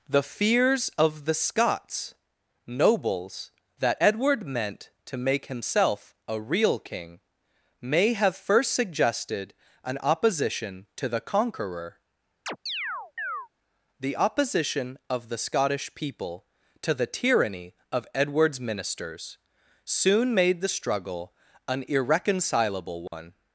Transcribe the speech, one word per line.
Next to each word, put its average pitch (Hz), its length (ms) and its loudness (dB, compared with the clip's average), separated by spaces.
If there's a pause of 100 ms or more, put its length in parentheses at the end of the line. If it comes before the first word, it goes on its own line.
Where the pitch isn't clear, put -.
The 139 160 4
fears 247 720 2
of 156 280 2
the 156 80 0
Scots - 800 -2 (520)
nobles 120 840 2 (280)
that 123 200 0
Edward 220 480 2
meant 113 440 -4 (160)
to 131 100 -8
make 135 300 0
himself 127 680 0 (120)
a 110 140 -4
real 151 380 2
king 85 420 -10 (600)
may 170 340 2
have 196 220 2
first 233 360 2
suggested 131 840 0 (300)
an 131 140 -4
opposition 135 880 0 (100)
to 127 120 -4
the 113 120 -2
conqueror. 98 760 -2 (2000)
The 135 180 -4
opposition 156 800 0 (100)
of 117 200 -4
the 117 100 -6
Scottish 139 560 -2
people 95 500 -8 (380)
to 156 120 -2
the 120 120 0
tyranny 107 680 0 (180)
of 123 220 -2
Edward's 143 460 2
ministers 95 800 -8 (460)
soon 226 500 2
made 180 260 4
the 190 80 -2
struggle 92 640 -4 (360)
an 131 180 -2
irreconcilable 120 1160 0
one. 82 320 -12 (200)